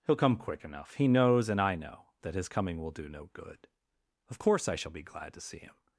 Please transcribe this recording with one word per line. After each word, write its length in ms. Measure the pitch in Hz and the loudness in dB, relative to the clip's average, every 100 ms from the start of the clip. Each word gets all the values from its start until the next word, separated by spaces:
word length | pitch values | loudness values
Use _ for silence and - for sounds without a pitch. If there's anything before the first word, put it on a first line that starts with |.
| - | 2
"He'll 80 | |
come 220 | 151 139 120 | 4 4 2
quick 260 | - 76 | -2 -10
enough. 320 | 80 73 - | -10 -14 -14
He 120 | - 139 | 0 4
knows, 400 | 127 123 123 107 | 6 6 4 4
and 140 | 101 | 2
I 140 | 98 | 2
know, 340 | 87 76 - _ _ | 0 -6 -14 _ _
that 120 | 85 | -6
his 160 | 92 90 | -6 -2
coming 300 | - 95 82 | -2 -2 -4
will 120 | 80 | -6
do 160 | 78 73 | -8 -12
no 220 | 73 73 | -12 -16
good. 340 | - - 78 _ _ _ _ _ _ _ | -16 -16 -18 _ _ _ _ _ _ _
Of 100 | - | -2
course 300 | 214 202 - | 2 2 0
I 80 | 82 | -4
shall 160 | 80 | -6
be 120 | 78 | -12
glad 300 | 76 - 73 | -14 -14 -14
to 80 | 85 | -14
see 160 | - 78 | -16 -16
him. 180 | 82 _ _ | -18 _ _